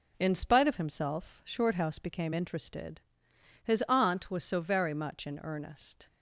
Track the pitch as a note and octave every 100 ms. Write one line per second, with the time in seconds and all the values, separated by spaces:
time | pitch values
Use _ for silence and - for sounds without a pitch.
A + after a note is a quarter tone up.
0 | _ _ F#3+ F#3 - A#3+ C#4+ - D#3 -
1 | D3 D#3 - - - - A#3 F3+ D#3+ -
2 | C#3+ - E3 E3 F3+ D#3 - - D#3+ D#3+
3 | _ _ _ _ - - - A3 - C4
4 | G3+ F3+ - F3+ - F#3 E3 F#3+ E3+ D3+
5 | D3+ - D3 C#3+ D#3+ D3+ C#3+ D3 - -
6 | - _